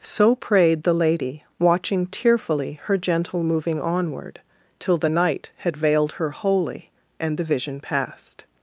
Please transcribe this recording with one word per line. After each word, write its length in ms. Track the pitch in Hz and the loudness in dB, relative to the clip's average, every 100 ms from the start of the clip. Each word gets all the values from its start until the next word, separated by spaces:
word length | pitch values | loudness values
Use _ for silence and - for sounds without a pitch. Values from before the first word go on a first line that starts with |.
So 300 | - - 214 | -8 2 2
prayed 480 | 247 - 202 170 160 | 2 2 4 4 4
the 140 | 175 | 2
Lady, 480 | 170 160 165 127 147 _ _ | 2 2 0 -4 -8 _ _
watching 480 | 175 175 - 185 180 | 2 2 0 -2 -2
tearfully 720 | - 240 233 - 151 143 151 | 0 0 0 0 -2 -2 -8
Her 120 | - 196 | -2 -2
gentle 460 | 185 170 175 180 | 0 0 0 -2
moving 360 | 165 160 160 156 | 0 0 -2 -4
onward, 640 | 165 175 170 135 - - _ _ _ _ | -2 -2 -2 -6 -12 -18 _ _ _ _
till 180 | - 170 | -2 0
the 140 | 156 | 2
night 420 | 160 175 139 - _ | 2 0 -2 -8 _
Had 200 | 180 151 | -6 0
veiled 360 | 151 151 151 | 2 2 0
her 180 | - 156 | -2 -6
wholly, 600 | 143 196 196 147 - _ _ _ _ | -2 0 0 0 -6 _ _ _ _
and 180 | 160 151 | -4 -4
the 60 | |
vision 380 | 160 139 147 139 | 0 -2 -2 -10
passed. 640 | - 143 131 - - - _ _ | -4 -4 -4 -10 -20 -20 _ _